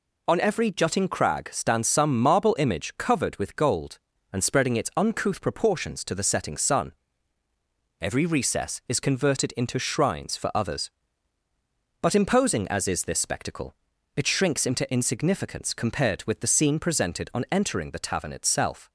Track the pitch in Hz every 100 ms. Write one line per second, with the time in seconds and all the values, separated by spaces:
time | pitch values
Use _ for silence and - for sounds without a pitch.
0 | _ _ - 175 208 208 226 - 160 -
1 | 190 - 107 73 - - - 113 113 -
2 | 151 120 127 185 214 - 143 82 - -
3 | - 226 92 - 98 - 151 87 71 -
4 | _ _ _ 98 - 143 131 117 - -
5 | 214 - 202 180 127 - 226 170 - 71
6 | - 95 - 104 - 76 - 135 71 _
7 | _ _ _ _ _ _ _ _ _ _
8 | 85 123 170 156 - - - - - 120
9 | - 131 143 135 135 - 123 131 - -
10 | 135 87 78 - - 104 98 69 - _
11 | _ _ _ _ _ _ _ _ _ _
12 | 170 208 196 247 269 123 90 98 98 87
13 | - 85 - - - - 65 _ _ _
14 | _ - - - 190 127 127 131 147 123
15 | - 117 160 190 - - - - 117 -
16 | 127 85 - 107 113 - 151 151 175 156
17 | 95 85 - 117 - 190 101 98 73 82
18 | - 85 80 67 - - 104 - -